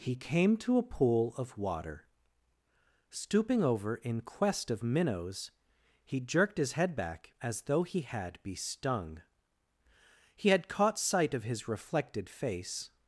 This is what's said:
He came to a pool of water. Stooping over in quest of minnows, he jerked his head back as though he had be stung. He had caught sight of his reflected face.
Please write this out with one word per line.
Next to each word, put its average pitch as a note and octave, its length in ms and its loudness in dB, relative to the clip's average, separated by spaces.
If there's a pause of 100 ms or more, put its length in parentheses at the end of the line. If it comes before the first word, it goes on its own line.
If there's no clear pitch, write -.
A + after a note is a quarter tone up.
He B2+ 140 -2
came F3 420 2
to B3 220 2
a A#3+ 40 2 (140)
pool A#2 400 4
of B2+ 220 -8
water. D#2+ 480 -4 (1040)
Stooping A3 520 2
over A2+ 340 2
in A#2 240 -4
quest - 500 -2
of G#2+ 100 -2
minnows, A#2 720 -2 (520)
he C3+ 160 -4
jerked D#3+ 380 2
his C3+ 160 0
head F3 240 0
back E2+ 460 -6
as A#2 220 -4
though D#3 200 0
he F3 200 -4
had F#2+ 380 -8
be F#2+ 140 -8
stung. F2 680 -4 (1120)
He G3+ 140 4
had F#3 180 4
caught G#3+ 320 2
sight D#3+ 340 2
of A#2 80 -4
his A2+ 240 -4
reflected A2+ 640 -4
face. - 600 -6 (160)